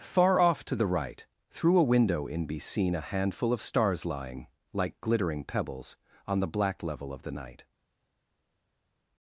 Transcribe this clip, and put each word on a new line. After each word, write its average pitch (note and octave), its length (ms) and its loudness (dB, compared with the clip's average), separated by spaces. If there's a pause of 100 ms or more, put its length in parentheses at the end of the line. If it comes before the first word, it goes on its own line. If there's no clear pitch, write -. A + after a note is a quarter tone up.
Far F3+ 380 2
off F3 260 2
to C3 100 -2
the G#2 120 2
right, D2+ 360 -2 (280)
through F3 260 4
a D3+ 120 4
window F#2+ 360 4
in D2+ 220 -2
be D2+ 100 -4
seen F#2 380 0
a D2+ 120 -4
handful G2 460 0
of A#2 80 -2
stars G2+ 420 0
lying, C2 440 -6 (260)
like F#2 260 -2
glittering F2+ 440 0
pebbles, C#2+ 520 -6 (320)
on G2 120 0
the F#2 120 -2
black G2 300 0
level C#2+ 320 -6
of C2+ 80 -12
the D2 100 -8
night. C2+ 340 -12 (1600)